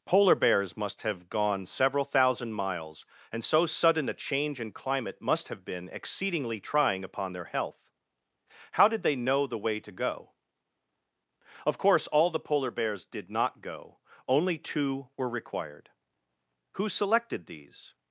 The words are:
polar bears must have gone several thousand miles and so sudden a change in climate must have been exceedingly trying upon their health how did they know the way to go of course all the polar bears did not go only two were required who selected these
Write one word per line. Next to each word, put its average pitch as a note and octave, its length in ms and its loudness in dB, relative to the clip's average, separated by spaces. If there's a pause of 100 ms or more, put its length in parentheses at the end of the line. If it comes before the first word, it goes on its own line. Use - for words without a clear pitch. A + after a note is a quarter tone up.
polar F#3+ 300 6
bears A2 400 2
must G#2 280 -6
have F2+ 260 -4
gone G#2 360 0
several C3+ 380 0
thousand B2+ 500 2
miles F2+ 520 -4 (260)
and A2+ 120 -4
so E3 220 2
sudden D#3+ 440 2
a G#2+ 40 -4
change C#3+ 460 -4
in A2 120 -6
climate C3 500 -4
must - 280 -2
have F#2 140 -8
been F2+ 260 -6
exceedingly C3+ 720 -4
trying G#2+ 440 0
upon F#2+ 300 -4
their F2 120 -6
health - 460 -6 (840)
how F#3+ 140 6
did G#3+ 160 0
they D3+ 120 2
know C3 320 2
the A#2 120 -4
way G#2+ 200 0
to G#2 120 -12
go F#2 400 -6 (1300)
of D3+ 120 0
course F#3+ 300 4
all D#3+ 240 4
the D#3 80 -2
polar C#3 320 0
bears G#2+ 340 -2
did G2 240 -8
not A2+ 320 -2
go E2 380 -12 (280)
only E3 300 2
two C3+ 600 -4
were C3 120 -2
required F2+ 600 -6 (840)
who G#3 160 -2
selected G3+ 560 -2
these - 480 -18 (180)